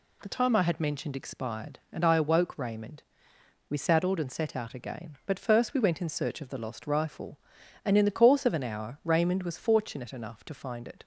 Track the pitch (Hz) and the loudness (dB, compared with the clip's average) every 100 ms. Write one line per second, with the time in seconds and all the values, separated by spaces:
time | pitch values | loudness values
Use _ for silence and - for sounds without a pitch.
0 | _ _ 202 - 254 214 170 160 151 147 | _ _ -12 -2 2 4 2 0 -2 -2
1 | 151 135 - - 127 110 151 - _ - | -6 -6 -8 -6 -6 -6 -8 -14 _ 0
2 | 165 160 151 165 175 - 123 113 113 151 | 2 4 4 2 2 -4 -6 -6 -10 -14
3 | _ _ _ _ _ _ _ 147 - 160 | _ _ _ _ _ _ _ -4 2 2
4 | 180 185 135 - 156 131 113 127 107 - | 2 -2 -4 -4 -4 -4 -8 -10 -10 -10
5 | 147 147 - 196 - 220 240 262 214 160 | -12 -12 -6 -4 4 4 4 2 0 0
6 | 165 - 131 - 127 123 113 - - 147 | -4 -2 -4 -4 -8 -6 -6 -8 -2 -2
7 | 156 - 87 - _ - - - - 202 | -2 -6 -12 -12 _ -20 -20 -8 2 4
8 | 202 - 233 277 247 165 123 107 107 143 | 4 6 6 8 2 -2 -4 -6 -8 -8
9 | 165 165 175 185 180 - - 220 214 143 | 0 2 2 0 -4 -4 2 2 2 -10
10 | 117 127 110 113 - 147 135 120 117 - | -8 -8 -10 -10 -14 -10 -8 -8 -10 -14